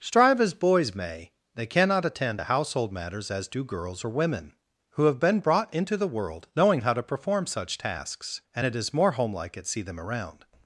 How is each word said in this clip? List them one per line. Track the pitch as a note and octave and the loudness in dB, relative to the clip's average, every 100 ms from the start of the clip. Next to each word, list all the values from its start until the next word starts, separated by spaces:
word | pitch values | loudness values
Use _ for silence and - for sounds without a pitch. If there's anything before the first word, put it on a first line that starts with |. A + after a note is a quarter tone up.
Strive | - A3+ B3+ B3+ | 4 6 6 6
as | A3 | 2
boys | - F3+ F#3 C3 | 2 4 4 2
may, | G2 F2 E2 E2 _ _ | -4 -8 -8 -14 _ _
they | - A2+ | -10 0
cannot | E3+ F#3+ F#3+ | 2 4 2
attend | E3 - B2+ G#2 | 0 -2 -2 -2
to | |
household | G2+ C3 D3+ C3+ A2+ | 0 0 0 -2 -2
matters | F#2 F2 G#2 G2 | -4 -6 -8 -6
as | G2 F#2+ | -6 -4
do | C3 | -6
girls | C3 F#2+ F2+ F#2 | -6 -6 -6 -6
or | A#2 | -6
women, | B2 E3 A2+ D2 _ _ _ _ | -2 0 -2 -8 _ _ _ _
who | - D3+ | 2 2
have | C3 | 4
been | E3+ G#3+ | 2 4
brought | D#3 F3 A3+ | 4 2 2
into | D#3+ F#3+ G#3 | -2 -2 0
the | G3 | -2
world | A2 F#2 D#2+ - | -2 -4 -6 -6
knowing | D3+ G3 C3 | 4 4 6
how | A#2 | 2
to | A#2+ | 0
perform | - C#3 - G3+ F3 | -2 -6 -2 -2 -2
such | - F2+ - | -6 -6 -6
tasks, | A2 E2 - - - - _ | -4 -6 -8 -12 -12 -12 _
and | A#2+ | -2
it | B2+ | -2
is | A#2 G#2+ | -2 -4
more | D3 F#3+ | 2 2
homelike | C3 A#2 F#2+ E2+ - | 2 -2 -2 -8 -10
at | |
see | F2+ A2 | -8 -6
them | F#2 E2+ | -6 -8
around. | F2 A#2 F2 - _ _ | -6 -6 -8 -14 _ _